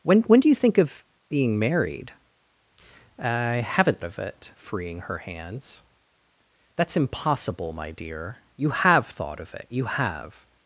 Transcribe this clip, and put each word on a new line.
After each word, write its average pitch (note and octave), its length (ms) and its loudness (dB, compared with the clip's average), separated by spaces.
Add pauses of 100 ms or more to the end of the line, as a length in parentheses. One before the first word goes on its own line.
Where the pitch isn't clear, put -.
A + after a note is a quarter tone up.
When, G3 200 6
when A3+ 160 8
do D4+ 100 6
you C#4+ 60 8
think A#3+ 220 4
of - 280 2 (240)
being B2 300 2
married?" A2 540 -2 (1040)
"I A#2+ 400 -2
haven't A#2+ 460 0
of E2+ 160 -10
it," - 340 -10
freeing F2 460 -8
her F2 180 -8
hands. F2 640 -14 (920)
"That's - 200 -2
impossible, B2+ 760 -2
my D#2+ 200 -8
dear. D#2+ 460 -12 (180)
You D3 140 -2
have E3 360 2
thought D2+ 340 -8
of - 140 -14
it, - 160 -14
you B2 160 -4
have." F2 600 -6 (200)